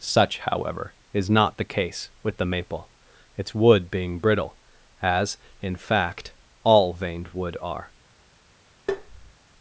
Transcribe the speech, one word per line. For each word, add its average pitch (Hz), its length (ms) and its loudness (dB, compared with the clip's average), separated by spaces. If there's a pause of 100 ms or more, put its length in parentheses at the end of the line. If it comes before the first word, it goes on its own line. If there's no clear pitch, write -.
Such, - 360 2
however, 85 560 -6 (180)
is 101 160 -2
not 107 300 4
the 98 40 -4
case - 460 -6 (140)
with 107 140 -4
the 92 80 -2
maple, 87 440 -6 (480)
its - 160 -8
wood 107 380 6
being 90 260 -4
brittle, 98 380 0 (440)
as, 90 380 0 (240)
in 92 140 -6
fact, 90 580 -2 (300)
all 101 300 6
veined 87 400 -6
wood 90 280 -6
are. - 300 -10 (1700)